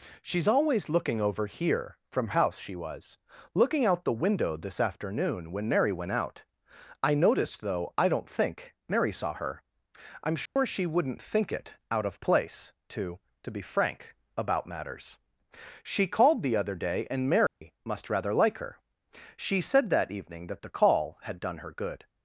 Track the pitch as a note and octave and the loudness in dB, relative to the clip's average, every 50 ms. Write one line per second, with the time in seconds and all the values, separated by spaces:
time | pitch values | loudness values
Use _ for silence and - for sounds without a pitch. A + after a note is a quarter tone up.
0 | - - - - _ - - F3 D3 G3+ A#3 C4+ D#4 D#4 C#4 G#3+ - - D3+ E3+ | -20 -20 -20 -14 _ -2 -2 2 4 4 4 6 4 4 2 2 0 2 0 2
1 | E3+ - A#2 A2 G#2 G#2 G2 - G#2+ G2+ - - E3 E3+ A#2+ E2 B1 - - _ | 2 2 0 2 2 2 2 0 -4 -4 -2 -2 0 2 2 0 -2 -6 -12 _
2 | _ _ - C3 A#2 G2+ - E3 D3 F#2+ - - - - F#2+ F2 E2 D#2 D2 - | _ _ -2 -2 -2 2 2 2 2 2 0 -4 -10 -8 -8 -8 -6 -8 -8 -10
3 | - - - _ _ _ - - - _ _ E3+ A#3 C4 - D4 B3+ G#3 F3+ F3 | -12 -16 -18 _ _ _ -20 -20 -20 _ _ 4 4 4 4 2 4 2 2 2
4 | _ C3+ A#2 A2+ D3+ G3+ G#3+ - G2 E2+ D#2+ D#2+ F2 G2 - - A#2+ G#2 - - | _ -2 0 0 0 0 2 2 0 0 -2 -4 -6 -8 -2 0 0 0 0 -6
5 | - G2 G2+ B2+ F3+ F3 A#2 F#2 E2 D#2+ F2 G2+ G#2+ A2+ D3 G3 D#3+ A2 F#2+ E2+ | -8 -6 -4 -2 -2 -2 -2 -4 -6 -6 -6 -4 -2 0 2 2 2 2 0 -2
6 | F2 F2+ G#2+ A#2+ E2+ C2 _ - - _ _ _ _ _ - - - - - _ | -2 -2 -2 -2 -2 -4 _ -16 -20 _ _ _ _ _ -20 -20 -20 -20 -10 _
7 | - D3 D3+ D3 D#3+ G#3 B3+ F3+ A#2+ - - - - G2+ F#2 F2 E2+ - _ - | 0 0 2 4 4 4 4 4 0 -2 -4 -6 -2 -2 -2 -2 -2 -2 _ 0
8 | E3 F#3 E3 A2+ - - - - G3+ G#2 - - - - _ _ _ - F3+ A3+ | 2 2 2 0 -2 -4 0 0 0 0 0 -8 -16 -20 _ _ _ -4 -2 0
9 | F3+ A2 F#2+ - - D#2+ D2+ - - C#2 - - _ _ _ _ _ _ _ - | 0 0 -2 -2 -4 -4 -4 -4 -6 -6 -6 -8 _ _ _ _ _ _ _ -20
10 | - - - - - D#3+ E3 D3 - - _ C4+ C4 - - - F#3 E3+ D#3 F3 | -20 -20 -18 -6 -4 -2 -2 -2 -4 -2 _ 0 0 0 0 -2 -2 2 2 0
11 | D#3 C3 - - - - - G#3+ A3 - G2+ - - - - _ _ _ A2+ A2 | 0 0 -4 -6 -8 -2 0 0 0 0 -4 -6 -6 -12 -20 _ _ _ -2 0
12 | G2+ G2+ - - - - F3+ C#3 D#2+ E2 - - - - _ _ _ _ - A2+ | 0 -2 -4 -2 2 4 4 4 4 0 -8 -12 -14 -14 _ _ _ _ -6 -4
13 | G2 F2 E2+ - _ _ _ _ - - G#2 G2+ F#2 - - G3 F3+ F#2+ - _ | -4 -4 -6 -10 _ _ _ _ -12 -8 -8 -8 -10 -2 0 0 0 0 -2 _
14 | - - - _ _ _ _ - A2 G2+ F2+ E2 - - F2 D#2+ D2 C#2+ B1+ - | -18 -20 -20 _ _ _ _ -4 -2 0 -2 -2 -2 -6 -8 -8 -8 -8 -10 -12
15 | - - - _ _ _ _ _ _ _ - - - - - - _ - - - | -14 -18 -18 _ _ _ _ _ _ _ -20 -20 -20 -18 -20 -16 _ -2 0 0
16 | G3 F3+ - - A#3 D4 D#4+ B3 D3 C3 A2+ G#2 G2 G2 G2 E2+ F#2 F2 F2 G#2 | 0 2 4 6 6 6 6 4 2 2 2 2 2 0 -2 -2 -2 -2 0 -2
17 | - - C3+ C3 C3 C3 D#3+ A3 G#3+ - _ _ - D#2+ _ _ _ A2+ G#2+ - | -2 -2 -2 -2 0 2 4 4 2 2 _ _ -20 -20 _ _ _ -6 -6 -6
18 | - - A2 G2 F#2 G2+ G#2 C#3 G3+ A3+ A3 - - G#1+ - _ _ _ _ _ | -2 -2 -2 0 0 0 2 2 2 2 0 -4 -12 -12 -12 _ _ _ _ _
19 | _ _ - - - - - - - - G3 F#3+ - - - C4+ B3+ G3 - A2 | _ _ -20 -20 -20 -20 -14 -8 -4 -2 0 0 0 4 2 2 4 4 2 2
20 | F#2+ - G2+ G2+ F#2 - F2 E2 F2 F2+ G2 - - F#2+ - - G#3+ G3 A#2+ D#2+ | 2 0 -4 -8 -8 -8 -12 -12 -8 -10 -10 -10 -10 -14 2 4 4 6 6 4
21 | D2+ D#2 - _ - - G2+ F2 - F#2+ F2 D#2 D#2+ E2 D#2 - G#2 F2+ D2+ - | 0 -4 -8 _ -10 -10 -8 -6 -6 -6 -6 -6 -10 -12 -8 -6 -6 -6 -6 -8
22 | - _ _ _ | -14 _ _ _